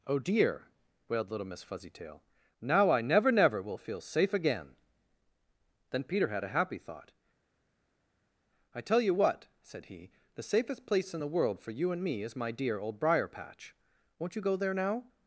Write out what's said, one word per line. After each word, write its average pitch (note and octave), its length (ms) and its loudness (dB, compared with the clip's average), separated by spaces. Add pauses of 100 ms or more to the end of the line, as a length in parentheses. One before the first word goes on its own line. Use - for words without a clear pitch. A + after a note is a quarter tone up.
"Oh, C#3 100 0
dear," C#3 520 2 (380)
wailed A2+ 220 -2
little G#2 160 -6
Miss - 180 -10
Fuzzytail. E2+ 600 -12 (360)
"Now, F3 300 4
I B2+ 120 4
never, F#3+ 300 4
never D#3 300 4
will G2 160 -8
feel G2 240 -8
safe F#3+ 320 0
again!" B2 420 -2 (1160)
Then C3+ 120 -2
Peter F3+ 260 0
had G#2 140 -4
a F#2+ 140 -4
happy F3+ 220 -2
thought. - 340 -14 (1600)
"I A#2+ 60 -8
tell A3+ 220 2
you G3 120 2
what," F3+ 340 2 (140)
said - 240 -14
he, F2+ 260 -16 (240)
"the A2+ 60 -10
safest B3 440 -2
place F#3+ 280 0
in D#3+ 60 -6
the D3 160 -6
world B2 260 2
for A#2 120 -10
you D#3 180 -2
and F3 140 -4
me B2 180 -2
is A2+ 140 -8
my A#2 160 -4
dear A#2 260 -2
Old G#2+ 220 -6
Briar D3+ 260 4
patch, - 480 -14 (460)
Won't F3 160 -6
you G#3+ 60 -6
go F#3+ 140 2
there F#3+ 180 -2
now?" G3+ 340 -2 (180)